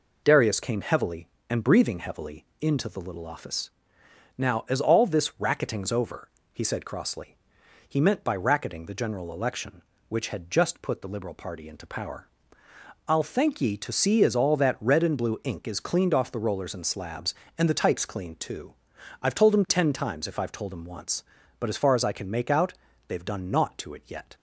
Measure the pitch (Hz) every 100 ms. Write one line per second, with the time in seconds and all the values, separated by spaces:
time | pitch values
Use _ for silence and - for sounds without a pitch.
0 | _ _ 143 151 113 - - 107 - 156
1 | 98 85 - _ _ 120 107 208 123 90
2 | - - 76 78 _ _ 156 147 - 98
3 | 90 85 82 80 - - - _ _ _
4 | _ - _ - 131 113 - 127 135 175
5 | 226 156 - - 104 143 - 110 95 117
6 | 117 - - _ _ - 113 110 - 95
7 | - - - _ _ _ _ - _ 139
8 | 165 208 - 101 101 147 - 85 82 101
9 | 113 101 85 82 120 - - 85 _ _
10 | _ 113 - 98 85 160 170 - - 120
11 | 95 101 92 80 95 82 78 78 - -
12 | 95 - - _ _ _ - - - -
13 | - 160 151 - 302 - 123 101 - -
14 | 196 226 165 120 139 147 135 113 107 151
15 | 165 139 117 110 139 92 - 101 - 175
16 | 185 147 123 120 110 98 90 92 85 101
17 | 87 80 80 - - - 165 151 196 143
18 | - 104 87 82 - 90 73 _ _ -
19 | - - 131 - 214 208 190 - 160 135
20 | 127 78 90 - 95 - 101 90 85 87
21 | - - _ _ _ _ 113 - 143 127
22 | 113 - 95 113 123 147 185 - _ _
23 | _ 90 90 101 92 139 147 - 82 73
24 | _ 80 - -